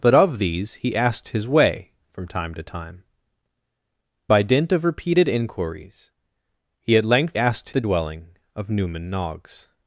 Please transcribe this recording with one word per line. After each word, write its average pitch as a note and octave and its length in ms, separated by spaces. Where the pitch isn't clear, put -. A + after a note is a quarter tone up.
But A#2+ 140
of D#3 240
these F#2 340
he - 220
asked A#2+ 340
his A2 180
way B2+ 440
from F#2 160
time E2+ 280
to E2+ 80
time, E2+ 400
by G#2 140
dint C3 300
of E3 120
repeated E3+ 420
inquiries, F#2+ 840
he A2+ 180
at G#2+ 60
length B2 340
asked A#2+ 360
the A#2+ 140
dwelling E2+ 440
of G2+ 140
Newman F2+ 400
Noggs. F2 580